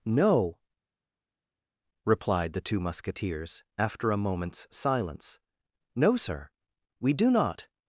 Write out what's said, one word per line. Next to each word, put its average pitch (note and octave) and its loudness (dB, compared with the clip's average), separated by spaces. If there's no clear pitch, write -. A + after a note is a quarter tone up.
"No," A#2+ 2
replied F2+ 2
the F#2 -2
two G#2 -2
Musketeers, F2 -6
after A2 0
a G#2 2
moment's F2+ -2
silence, A#2 -4
"no, F#3+ 4
sir, D2+ -6
we C3+ 2
do G#3 2
not." E3+ 0